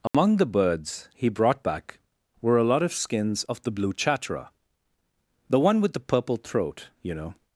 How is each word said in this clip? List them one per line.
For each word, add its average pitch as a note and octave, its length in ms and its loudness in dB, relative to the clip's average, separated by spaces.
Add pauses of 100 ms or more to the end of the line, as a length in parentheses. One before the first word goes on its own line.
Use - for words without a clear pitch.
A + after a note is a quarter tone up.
Among G3+ 340 2
the F#3 100 4
birds F2+ 640 0
he A#2+ 160 -2
brought A2 340 2
back - 380 -6 (420)
were A#2 160 4
a A#2 60 4
lot B2+ 200 2
of F3 100 -4
skins G#2+ 500 -4
of - 200 -8
the A#2+ 80 -2
blue G2 240 -2
chatterer G2 540 -4 (1000)
the C3 100 4
one G#3 220 4
with G3 140 0
the - 60 -6
purple B2 360 0
throat, - 520 -6 (120)
you F2 140 -6
know. D#2+ 220 -10 (180)